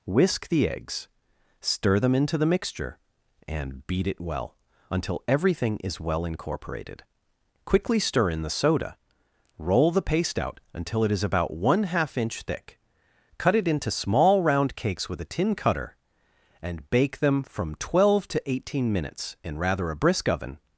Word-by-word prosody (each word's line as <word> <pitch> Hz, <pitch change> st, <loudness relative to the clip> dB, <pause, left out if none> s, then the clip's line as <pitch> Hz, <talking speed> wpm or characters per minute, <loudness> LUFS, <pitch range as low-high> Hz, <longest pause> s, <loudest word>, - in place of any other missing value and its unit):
Whisk -, -, +3 dB
the -, -, +3 dB
eggs, -, -, -6 dB, 0.5 s
stir 95 Hz, +1 st, +2 dB
them 130 Hz, +3 st, +3 dB
into 145 Hz, +4 st, +2 dB
the 155 Hz, 0 st, +2 dB
mixture, 180 Hz, +2 st, -2 dB, 0.5 s
and 70 Hz, -3 st, -7 dB
beat 95 Hz, +1 st, -2 dB
it 95 Hz, -, -3 dB
well, 80 Hz, -7 st, -6 dB, 0.4 s
until 90 Hz, 0 st, -3 dB
everything 135 Hz, -, +2 dB
is 95 Hz, -4 st, -5 dB
well 80 Hz, +1 st, -2 dB
incorporated. 80 Hz, -1 st, -8 dB, 0.6 s
Quickly 210 Hz, +4 st, +3 dB
stir 120 Hz, -, +2 dB
in 80 Hz, 0 st, -4 dB
the 75 Hz, -, -5 dB
soda, -, -, +1 dB, 0.6 s
roll 120 Hz, -, +4 dB
the 195 Hz, +2 st, +2 dB
paste 160 Hz, +1 st, 0 dB
out -, -, -5 dB
until 85 Hz, +7 st, -3 dB
it 110 Hz, -, +3 dB
is 105 Hz, 0 st, 0 dB
about 90 Hz, -4 st, 0 dB
one 125 Hz, -, +3 dB
half 165 Hz, -7 st, -1 dB
inch 115 Hz, -2 st, -2 dB
thick, -, -, -9 dB, 0.6 s
cut 180 Hz, +5 st, +4 dB
it 215 Hz, -, +1 dB
into 150 Hz, -8 st, 0 dB
small 160 Hz, -, +5 dB
round 140 Hz, -5 st, +2 dB
cakes 105 Hz, -7 st, -3 dB
with -, -, -7 dB
a -, -, -9 dB
tin 195 Hz, +4 st, 0 dB
cutter, -, -, -1 dB, 0.7 s
and 80 Hz, -4 st, -8 dB
bake 135 Hz, +2 st, +2 dB
them 140 Hz, -2 st, +3 dB
from 80 Hz, -11 st, -6 dB
twelve 200 Hz, -, +3 dB
to 155 Hz, -, -1 dB
eighteen 130 Hz, -2 st, -2 dB
minutes 75 Hz, -8 st, -4 dB
in 75 Hz, -, -8 dB
rather 90 Hz, -1 st, 0 dB
a 75 Hz, -, -6 dB
brisk -, -, +2 dB
oven. 65 Hz, +4 st, -3 dB
115 Hz, 165 wpm, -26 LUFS, -, 0.7 s, small